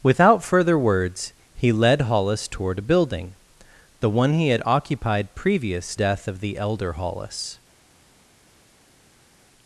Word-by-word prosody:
Without 175 Hz, +12 st, +6 dB
further 175 Hz, -3 st, +3 dB
words 95 Hz, -6 st, -1 dB, 0.2 s
he 120 Hz, -, +2 dB
led 115 Hz, +6 st, +4 dB
Hollis 105 Hz, -4 st, -1 dB
toward 95 Hz, -1 st, -5 dB
a 100 Hz, -, -10 dB
building 160 Hz, -, 0 dB, 0.6 s
the 115 Hz, -, +1 dB
one 125 Hz, +7 st, +2 dB
he 160 Hz, -1 st, +2 dB
had 120 Hz, -4 st, +2 dB
occupied 105 Hz, -9 st, -1 dB
previous 105 Hz, -, -2 dB
death 100 Hz, -1 st, -2 dB
of 95 Hz, -3 st, -7 dB
the 100 Hz, -1 st, -6 dB
elder 105 Hz, -4 st, -4 dB
Hollis. -, -, -8 dB
110 Hz, 125 wpm, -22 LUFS, 100-145 Hz, 0.6 s, Without